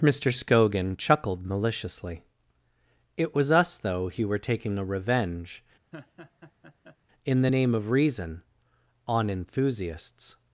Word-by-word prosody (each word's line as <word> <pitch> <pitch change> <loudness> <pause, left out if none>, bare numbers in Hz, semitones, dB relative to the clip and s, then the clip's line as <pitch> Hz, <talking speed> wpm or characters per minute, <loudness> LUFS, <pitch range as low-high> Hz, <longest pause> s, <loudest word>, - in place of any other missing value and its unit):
Mister 145 -3 +4
Scogan 110 -7 +3
chuckled 100 -12 +1
maliciously; 95 -4 -4 0.9
it 165 -2 -2
was 145 +1 +2
us 175 +2 +5
though 90 -2 -3
he 110 +5 -3
were 105 0 -1
taking 105 -2 -3
a 95 - -4
revenge, 95 -3 -3 1.6
in 130 -1 +2
the 130 0 +4
name 130 -2 +3
of 110 +1 -3
reason, 110 - +1 0.7
on 115 -3 +1
enthusiasts. 95 -3 -4
110 Hz, 115 wpm, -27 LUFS, 95-130 Hz, 1.6 s, us